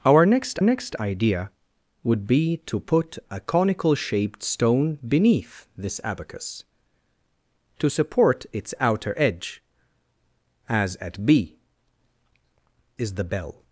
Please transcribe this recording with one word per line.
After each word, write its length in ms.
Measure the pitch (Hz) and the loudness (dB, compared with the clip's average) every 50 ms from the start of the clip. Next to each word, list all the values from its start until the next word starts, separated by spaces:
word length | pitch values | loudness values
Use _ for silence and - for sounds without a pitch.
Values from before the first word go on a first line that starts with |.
| _ | _
Our 220 | 131 143 156 170 | 6 6 6 8
next 340 | 190 226 262 262 - - - | 6 4 2 0 -4 -2 0
next 340 | 190 220 254 254 - - - - | 2 2 2 0 -4 -10 -8 -6
idea 500 | 107 101 98 92 110 110 95 87 92 - _ _ _ _ _ _ _ _ _ _ _ | -4 -4 -2 0 2 2 2 0 -4 -8 _ _ _ _ _ _ _ _ _ _ _
would 240 | 113 117 107 101 | 0 0 0 2
be 300 | 104 123 147 165 165 165 160 _ | 0 2 2 2 0 -4 -6 _
to 120 | - - 101 | -6 -6 -6
put 380 | - - 156 165 160 - - - _ _ | -2 0 0 0 0 -2 -12 -18 _ _
a 100 | 98 98 | -12 -10
conical 540 | _ - - 175 185 196 185 185 - 160 147 | _ -2 0 2 2 2 0 0 2 0 0
shaped 480 | 131 - - - 101 104 104 - _ - | 0 -2 -2 0 0 0 -2 -4 _ -8
stone 560 | - - - 120 117 120 131 147 160 151 143 127 | -8 -2 0 2 2 4 2 2 0 -2 -6 -4
beneath 580 | 117 127 156 202 240 214 117 - - - - - _ _ | 0 2 4 4 4 4 2 0 -8 -18 -20 -20 _ _
this 240 | - 95 101 - - - | -8 -8 -8 -8 -6 -6
abacus, 600 | 110 98 87 85 - - - - - - - - _ _ _ _ _ _ _ _ _ _ _ _ _ _ _ _ _ _ _ _ _ _ _ | -8 -8 -8 -10 -14 -14 -14 -12 -14 -14 -16 -20 _ _ _ _ _ _ _ _ _ _ _ _ _ _ _ _ _ _ _ _ _ _ _
to 100 | - | -2
support 580 | 143 - - 151 - - 240 226 151 123 - - - | -2 0 0 -2 0 2 4 4 4 2 0 -6 -10
its 220 | - 107 - - - | -10 -10 -8 -8 -6
outer 360 | - 135 120 110 104 - 107 - | -2 0 0 0 0 -4 -6 -2
edge, 460 | - 151 117 87 90 - - - - _ _ _ _ _ _ _ _ _ _ _ _ _ _ _ _ _ _ _ _ _ | 0 0 0 0 -4 -12 -14 -14 -16 _ _ _ _ _ _ _ _ _ _ _ _ _ _ _ _ _ _ _ _ _
as 300 | - 117 107 101 92 85 - | -2 0 0 0 -2 -4 -8
at 260 | 95 87 - 95 101 | -12 -12 -10 -4 2
b. 300 | 120 156 131 90 - _ _ _ _ _ _ _ _ _ _ _ _ _ _ _ _ _ _ _ _ _ _ _ _ _ _ _ _ _ | 4 4 4 2 -4 _ _ _ _ _ _ _ _ _ _ _ _ _ _ _ _ _ _ _ _ _ _ _ _ _ _ _ _ _
Is 200 | - 120 104 95 | -6 -6 -6 -4
the 100 | 98 98 | -6 -4
bell. 380 | 90 98 95 85 73 - _ _ _ | -4 -4 -6 -6 -10 -14 _ _ _